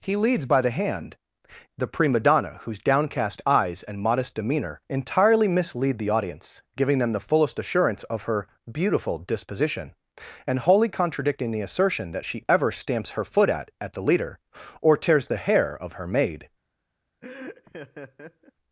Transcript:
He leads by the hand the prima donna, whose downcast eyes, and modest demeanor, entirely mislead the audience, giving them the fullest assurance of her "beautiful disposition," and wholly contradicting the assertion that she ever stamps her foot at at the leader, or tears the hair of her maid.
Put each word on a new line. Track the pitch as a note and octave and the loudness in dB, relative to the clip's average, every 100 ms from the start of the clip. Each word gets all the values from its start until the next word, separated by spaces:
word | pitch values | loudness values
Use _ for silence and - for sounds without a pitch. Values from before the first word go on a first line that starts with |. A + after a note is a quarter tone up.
He | - | -2
leads | G#3 A3+ A#3+ C3 | 0 2 2 2
by | C#3 | 4
the | B2 | 4
hand | B2 G3 F#2 D#2+ - _ _ _ - _ - | 0 -2 -4 -8 -16 _ _ _ -20 _ -6
the | |
prima | B2+ - D3+ A#2+ | -6 0 2 4
donna, | C#3+ D3+ F2+ - | 4 4 0 -10
whose | - G#2 | -10 -4
downcast | - C#3 D3+ C3+ G#2 - | 2 2 2 -2 -4 -2
eyes, | - C#3 F#2+ F2 | 2 2 2 -4
and | - G2+ | -8 -2
modest | G#2+ B2 B2 | 0 0 -2
demeanor, | - G#2 D3 F2+ D2 _ | -4 -2 -2 -4 -10 _
entirely | C3+ C3 - G#3 A3+ G#3+ | -6 0 4 4 4 4
mislead | F3 F3 A#2+ C3+ A2 | 2 -2 -2 -2 0
the | G#2 | 0
audience, | A2 G2 D#2 - - _ | 0 -2 -10 -16 -20 _
giving | - C3 C#3 | -2 2 2
them | A#2+ | 2
the | G#2 | -2
fullest | - D#3 D3+ - | 0 2 2 0
assurance | G2+ F3 D3 G#2 | -2 2 2 0
of | - A2+ | -6 -6
her | - G#2+ - _ - | -2 -4 -4 _ -12
"beautiful | A#2 G3 D3 - E2 | -4 0 0 0 -6
disposition," | F2+ A2 - G2+ D3+ - C#2+ - _ - - - - | -4 -4 -4 -4 -2 -2 -8 -16 _ -20 -20 -12 -4
and | C3 | 0
wholly | F3 G3+ A3+ | 4 4 4
contradicting | - F3 - C#3 C#3 A#2+ | 0 -2 0 -2 -2 -4
the | A2 | -4
assertion | G2+ - F#3+ - F2+ | -4 0 0 0 -4
that | D#2+ | -6
she | - - - | -8 -8 2
ever | F3 C3 | 2 2
stamps | - - A#2+ G#2 | -2 -4 -4 -4
her | - | -6
foot | - - F#3 | 0 2 2
at | E2 - _ | 0 -6 _
at | G2+ | -10
the | - | -4
leader, | G2+ E3+ E2 - _ - - - | 0 0 -2 -10 _ -20 -20 0
or | D#3 D3+ | 4 4
tears | - D3+ - | 4 2 2
the | G#2 | -4
hair | - G#3 D#2 D2 | 2 2 2 -4
of | F2+ | -10
her | - F2 | -8 -2
maid. | A#2 A2+ D2+ - _ _ _ _ _ _ _ B3 C4 C4 - _ E3+ C3 D3+ C#3 - D#3 _ _ _ _ | 0 0 -4 -16 _ _ _ _ _ _ _ -18 -14 -16 -16 _ -18 -18 -18 -20 -18 -20 _ _ _ _